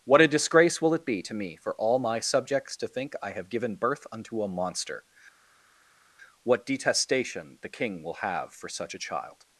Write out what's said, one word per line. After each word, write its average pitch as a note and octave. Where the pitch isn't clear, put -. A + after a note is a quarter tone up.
What C#3
a D#3+
disgrace E3
will D#3+
it D#3+
be G2+
to -
me G2
for -
all A#2
my A#2
subjects C3+
to A#2
think C3+
I G2+
have F#2
given A2
birth A#2+
unto A2+
a G#2
monster! F2+
What A#2+
detestation C3
the -
king F#2+
will D#2+
have F2
for -
such -
a F#2+
child!" -